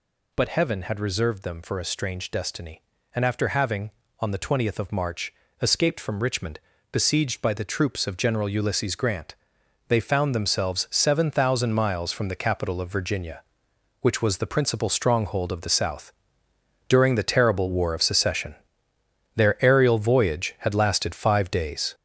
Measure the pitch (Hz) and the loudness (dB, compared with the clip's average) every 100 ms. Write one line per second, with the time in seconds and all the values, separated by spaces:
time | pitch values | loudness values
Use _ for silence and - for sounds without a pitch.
0 | _ _ _ - 127 - 156 98 92 104 | _ _ _ -4 -2 0 0 -2 -4 -2
1 | 104 92 117 101 95 85 - 95 87 - | -2 0 0 0 -8 -10 -6 -6 -4 -4
2 | 98 92 - 101 - - 85 80 _ _ | -4 -6 -4 -4 -4 -8 -14 -14 _ _
3 | _ 123 127 - 113 131 135 104 107 _ | _ -2 -2 0 0 0 0 -2 -4 _
4 | _ _ 110 98 - 135 110 - 98 101 | _ _ -4 -4 -2 0 0 -2 -4 -2
5 | 87 85 - _ _ _ - - 165 - | -4 -6 -10 _ _ _ -2 2 0 0
6 | - 101 123 - 82 78 _ _ _ 113 | -6 -4 -2 -4 -8 -10 _ _ _ -2
7 | - 156 143 - 117 104 104 - 143 - | 0 0 0 -2 -2 -2 -6 -2 -2 0
8 | - 90 120 110 104 101 104 - 101 - | -6 -2 -2 0 -2 0 0 -2 -4 -2
9 | 123 92 - - _ _ _ _ _ 117 | -2 -4 -10 -20 _ _ _ _ _ 0
10 | - 143 147 117 101 - 92 92 - - | 2 0 2 0 -2 -2 -2 -4 -4 0
11 | - 147 160 143 131 131 120 110 107 90 | 2 2 2 2 2 2 0 2 0 0
12 | 87 - 101 92 113 101 92 90 90 98 | -4 -4 -4 -2 -2 -2 -2 -4 -2 -4
13 | 90 98 82 76 _ _ _ _ _ _ | -2 -4 -4 -12 _ _ _ _ _ _
14 | 127 - 110 95 107 - 143 110 107 - | 0 2 -2 0 -2 -2 -2 -2 -2 0
15 | 127 117 101 98 90 90 - - 87 71 | 2 2 0 -2 -2 -6 -2 0 -2 -6
16 | - _ _ _ _ _ _ _ _ 127 | -16 _ _ _ _ _ _ _ _ 6
17 | 131 120 95 - 117 95 92 90 85 82 | 6 2 2 4 4 4 0 0 0 0
18 | - 104 98 - 76 - _ _ _ _ | 0 0 0 -2 -8 -14 _ _ _ _
19 | _ _ _ - 107 - 127 135 123 113 | _ _ _ 2 2 6 6 6 6 4
20 | 107 131 98 78 - - 110 101 104 - | 4 4 4 0 -6 -4 0 2 2 2
21 | 87 - 110 104 95 92 78 - - - | -4 0 2 2 2 -2 -2 -4 -8 -6